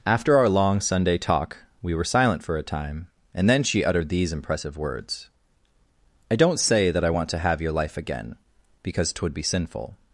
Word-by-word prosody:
After 115 +6 +4
our 130 -3 +6
long 100 +1 +3
Sunday 90 -3 +1
talk 90 - -1 0.3
we 85 -1 -3
were 80 +1 -1
silent 125 +6 +2
for 80 - -3
a 75 - -6
time, 75 +2 -8 0.3
and 95 +3 +2
then 130 +4 +6
she 105 -7 +1
uttered 85 -4 0
these 90 -2 -1
impressive 75 -1 -6
words: 75 -3 -7 1.0
"I - - +4
don't 165 +4 +4
say 105 -5 +4
that 90 0 -1
I 85 - +3
want 85 -1 -1
to 85 - -2
have 85 -1 0
your 80 -1 -3
life 75 -1 -3
again, - - -8 0.5
because - - -2
'twould - - -5
be 75 - -7
sinful. 85 -1 -4
90 Hz, 195 wpm, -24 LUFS, 80-100 Hz, 1.0 s, our